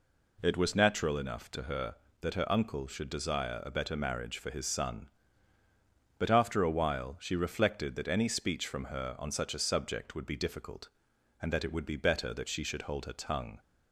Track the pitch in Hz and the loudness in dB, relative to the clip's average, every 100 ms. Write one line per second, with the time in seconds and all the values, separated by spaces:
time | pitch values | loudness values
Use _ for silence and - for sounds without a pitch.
0 | _ _ _ - 87 85 90 98 104 104 | _ _ _ 0 2 4 2 6 6 6
1 | 80 73 67 58 - - 65 69 60 - | 0 0 -4 -8 -8 -10 -4 -4 -4 -8
2 | _ _ 85 90 - 107 110 71 67 - | _ _ -2 0 2 4 2 -2 -6 -6
3 | 71 76 78 71 62 60 - 71 71 78 | -6 -4 0 0 0 -4 -2 -2 -2 0
4 | 69 60 60 - - 69 - - 65 57 | 0 -2 -4 -6 -6 -4 -2 -2 -2 -4
5 | - _ _ _ _ _ _ _ _ _ | -12 _ _ _ _ _ _ _ _ _
6 | _ _ 92 113 117 107 85 80 78 67 | _ _ 6 6 6 4 4 4 2 2
7 | 64 87 - 90 85 - 104 - 71 65 | -4 -10 -2 0 2 4 2 4 -4 -4
8 | 71 95 113 - 95 80 - 69 65 67 | 0 2 2 0 -2 -2 -4 -6 -6 -4
9 | 64 - 73 - 80 76 - 85 65 57 | -4 -4 -4 -2 -4 -2 2 0 0 -6
10 | - 78 67 71 87 - - - - _ | -4 -8 -6 -2 -2 -4 -12 -14 -16 _
11 | _ _ _ _ 82 80 80 80 73 73 | _ _ _ _ 0 0 0 -2 -2 2
12 | 87 76 62 64 - - 76 73 - 71 | 2 2 -2 -4 -4 -4 -4 -6 -4 -6
13 | - - - 73 58 53 _ _ _ | -6 -12 -4 -4 -4 -12 _ _ _